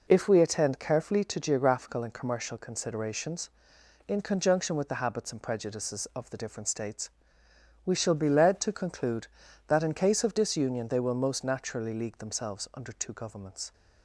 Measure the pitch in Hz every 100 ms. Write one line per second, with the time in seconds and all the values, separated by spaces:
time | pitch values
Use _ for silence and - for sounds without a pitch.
0 | _ 185 - 185 165 - 147 156 - 156
1 | - 208 202 170 151 135 135 123 - 123
2 | 117 - 123 120 - 117 - 113 120 110
3 | 110 104 156 165 - _ _ - - _
4 | - 202 - 196 190 185 - 156 143 127
5 | 123 113 - 110 - 113 107 104 - 104
6 | - 127 - 110 107 - 104 - 104 107
7 | - _ _ _ _ - _ _ - 180
8 | - 156 151 143 170 196 - - 180 -
9 | 127 113 - _ - - _ 151 160 151
10 | 190 214 226 214 214 - 135 123 117 127
11 | 123 123 131 131 131 131 - 127 113 110
12 | 113 - 110 - 113 95 - - 120 -
13 | - 113 113 107 95 - - _ _ _